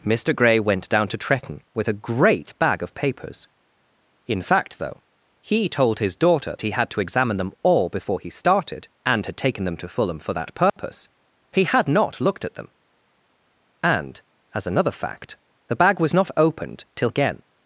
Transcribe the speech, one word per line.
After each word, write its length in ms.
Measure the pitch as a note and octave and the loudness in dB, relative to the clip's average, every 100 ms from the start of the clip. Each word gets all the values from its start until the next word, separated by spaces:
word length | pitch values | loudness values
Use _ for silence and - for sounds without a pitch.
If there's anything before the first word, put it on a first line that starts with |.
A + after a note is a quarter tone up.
Mister 300 | G#2 A2+ - | 0 0 0
Grey 260 | - A#2+ A2+ | 4 4 6
went 300 | G#2 F#2+ - | 4 0 2
down 180 | G#2+ G#2 | 0 2
to 80 | - | -4
Tretton 440 | - C3+ - D2 _ | -2 -2 -2 -14 _
with 140 | A#2 A2 | -4 -4
a 140 | G#2+ | -4
great 560 | - A#2 F#3+ G#2+ - - | -4 2 4 2 -4 -2
bag 240 | D#3+ F#2 | 0 0
of 140 | F2+ | -6
papers. 520 | - C#3+ - - - - _ _ _ _ _ _ _ | -4 -4 -4 -12 -14 -16 _ _ _ _ _ _ _
In 160 | - G2 | -6 -6
fact, 380 | F2 - - - | 2 0 0 -8
though 220 | C#2+ - _ _ _ _ | -8 -8 _ _ _ _
he 240 | - G#3+ G#3 | -2 0 0
told 300 | - B2 G#2+ | 2 2 2
his 180 | G2+ | -2
daughter 400 | - E3+ D#3+ F#2 - | 2 2 4 0 -6
he 120 | A2 | -4
had 180 | G2 A#2 | -2 -2
to 100 | - | -2
examine 380 | F#2+ B2+ B2+ G2 | -2 0 0 0
them 160 | F#2+ - | -4 -2
all 260 | F3+ D#3+ F2 | 2 2 0
before 320 | G2 - F#2 | -4 -4 -6
he 80 | F2 | -6
started, 600 | - F3 G3 - C2 - _ - | -2 0 0 -2 -14 -16 _ 0
and 180 | A#2 | 0
had 120 | G2 - | -2 -2
taken 280 | C3+ - | -2 -2
them 140 | F#2 E2 | -4 -4
to 100 | F2+ | -6
Fulham 300 | - G2+ D#2+ | -2 -2 -2
for 160 | - | -6
that 200 | E2+ D2+ | -6 -6
purpose, 540 | - F#3 - - - - _ _ _ _ | 0 0 0 -12 -12 -18 _ _ _ _
he 100 | - | 0
had 240 | F3+ C4 C#3 | 2 2 2
not 320 | E3+ G3+ - | 2 0 0
looked 240 | D3 - | -2 -2
at 120 | - - | -10 -10
them. 120 | - _ _ _ _ _ _ _ _ _ _ _ | -16 _ _ _ _ _ _ _ _ _ _ _
And, 380 | E3+ A2+ C#2 - _ _ _ | 0 0 -4 -14 _ _ _
as 120 | G#2+ F2+ | -6 -2
another 240 | G#2+ D#3+ | 0 0
fact, 480 | - - - - - _ _ _ | -2 -10 -10 -18 -20 _ _ _
the 80 | A#2 | 2
bag 240 | F#3 F#3 | 4 4
was 120 | D#3+ | 2
not 180 | F3 F#3+ - | 2 2 2
opened 480 | D#3+ - C2 A1+ - - | 2 2 -12 -12 -14 -2
till 120 | A#2+ | -2
again. 340 | B2 C3+ C#2+ _ _ | 2 0 -2 _ _